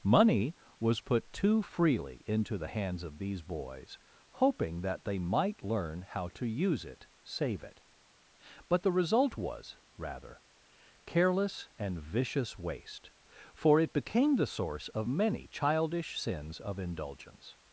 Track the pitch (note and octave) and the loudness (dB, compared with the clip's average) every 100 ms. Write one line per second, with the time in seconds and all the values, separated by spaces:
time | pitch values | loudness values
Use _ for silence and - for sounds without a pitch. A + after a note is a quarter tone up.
0 | G2+ C#3 A3+ A#2 B2 - - _ A2+ A#2 | 6 6 6 4 0 -4 -20 _ 2 2
1 | - A#2+ - - G3+ A3 G3 - E3+ A2+ | 2 0 0 0 2 2 0 2 4 4
2 | C#2 B1 - G#2+ G#2 G2 D#2 A2 F#2+ F2 | -2 -10 -2 0 0 -2 -2 -2 -2 -4
3 | E2 D2+ G2 F#2+ D#2+ D#2+ C2 C2+ - - | -6 -6 -4 -4 -4 -6 -6 -10 -14 -20
4 | _ - _ - C4+ - F2 E2+ F#2 E2+ | _ -20 _ 2 2 2 -4 -2 -4 -4
5 | - G2 F2 A2+ G3 G#3 G2+ A2 E2 E2 | -4 -2 0 0 0 -4 -2 -2 -2 -6
6 | F#2 G2+ F2+ - A#2+ A2+ F#3+ C#3+ D2+ B1 | -8 -6 -6 -6 -4 0 0 0 -4 -16
7 | - _ - - C3+ G2 - - _ _ | -20 _ -14 -4 -2 -2 -8 -20 _ _
8 | _ _ _ _ - - - F3+ G3 F3 | _ _ _ _ -20 -20 0 2 4 2
9 | E3 A3 C#4 - D#2 A1+ - - _ - | 4 4 2 0 -6 -6 -14 -20 _ -8
10 | D#2 C2 A#1+ - _ _ _ _ - _ | -8 -8 -12 -18 _ _ _ _ -20 _
11 | - E3+ F#3 F3+ G3+ - - - G2+ F2 | -2 2 4 2 0 -4 -16 -6 -4 -4
12 | D#2 G2+ B2+ C#3+ A#2+ - E2+ C#2 - - | -2 -2 0 -2 -4 -4 -6 -6 -10 -18
13 | - _ _ - - - D#3 D3+ D#3+ D3 | -18 _ _ -20 -20 0 6 6 4 0
14 | - A3+ D4 C4 C#3 - F2 D2 - A2 | 0 2 4 4 2 0 -2 -4 -4 -4
15 | A2 D3 A3 A2 - - D3 D#3+ D#3+ E3+ | -2 0 0 -2 -6 -2 0 0 0 -4
16 | D#3+ - - E2+ D#2 - G#2 G2 F2+ E2 | -6 -6 -4 -4 -6 -8 -6 -4 -4 -4
17 | D2 C#2 - - - - _ | -6 -8 -18 -20 -20 -20 _